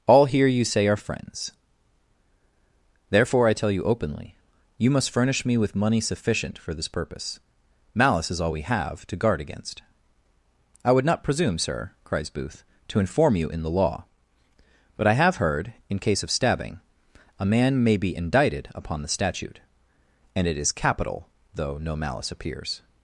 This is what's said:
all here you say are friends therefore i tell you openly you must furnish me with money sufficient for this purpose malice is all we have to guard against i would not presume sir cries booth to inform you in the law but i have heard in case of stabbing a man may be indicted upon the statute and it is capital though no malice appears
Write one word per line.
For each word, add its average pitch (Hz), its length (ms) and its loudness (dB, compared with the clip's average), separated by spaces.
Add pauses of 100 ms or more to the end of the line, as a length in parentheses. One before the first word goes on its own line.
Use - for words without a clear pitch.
all 139 180 10
here 135 220 2
you 123 180 2
say 104 220 2
are 104 100 4
friends - 540 -12 (1600)
therefore 120 360 4
i 110 60 4
tell 107 160 -2
you 95 140 -2
openly 87 520 -4 (440)
you 117 100 4
must 139 220 0
furnish 127 340 0
me 120 120 2
with 107 180 0
money 110 260 2
sufficient - 560 -4
for - 160 -10
this 78 140 -8
purpose - 520 -8 (540)
malice 113 380 2
is 85 100 -4
all 82 100 0
we 78 120 -6
have 80 460 -4
to 90 120 -8
guard 95 220 0
against - 400 -14 (1040)
i 123 60 4
would 131 120 4
not 165 180 0
presume 139 360 0
sir 60 340 -6 (120)
cries 76 260 -4
booth 69 340 -10 (240)
to - 120 0
inform 120 360 2
you 80 140 0
in 82 120 -6
the 80 80 -2
law 90 360 0 (920)
but 104 100 0
i 104 60 6
have 170 240 2
heard 78 380 -2 (160)
in 98 80 -4
case 101 240 0
of 82 80 -10
stabbing 87 500 -2 (580)
a 98 60 -2
man 123 400 4
may 110 140 4
be 87 180 -2
indicted 85 580 0
upon 78 280 -8
the 71 60 -10
statute - 520 -4 (720)
and 90 140 2
it 78 80 0
is 71 160 -2
capital - 560 -4 (260)
though 71 220 -4
no 78 180 -4
malice 71 380 -6
appears - 480 -10 (240)